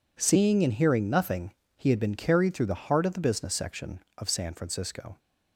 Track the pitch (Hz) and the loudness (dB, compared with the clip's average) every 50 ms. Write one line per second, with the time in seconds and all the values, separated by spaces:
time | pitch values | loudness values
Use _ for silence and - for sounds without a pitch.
0 | _ _ _ - - - - 190 202 208 208 202 180 131 107 110 160 156 131 113 | _ _ _ -4 2 4 4 4 4 4 4 4 2 2 2 2 4 4 4 4
1 | 104 98 127 180 185 - 92 90 87 98 _ _ _ _ _ _ - 139 123 107 | 2 2 0 0 0 0 -4 -4 -6 -10 _ _ _ _ _ _ 2 2 2 2
2 | 113 104 101 - - - 165 175 185 190 175 - 120 98 98 - - - 143 156 | 0 -2 -4 -2 0 2 4 4 4 2 0 -2 -2 -2 -2 -6 0 0 2 2
3 | 170 185 180 190 160 127 104 - - - - - - - - - - 80 85 87 | 2 0 -2 0 0 0 0 0 -4 -6 -6 -6 -6 -6 -8 -10 -10 -10 -12 -12
4 | _ _ _ - 107 - - - 90 85 82 - 90 85 - - 90 - - - | _ _ _ -10 -6 -4 -4 -4 -4 -6 -6 -8 -8 -8 -6 -6 -6 -8 -8 -12
5 | - 110 98 _ _ _ _ _ _ _ _ | -14 -14 -16 _ _ _ _ _ _ _ _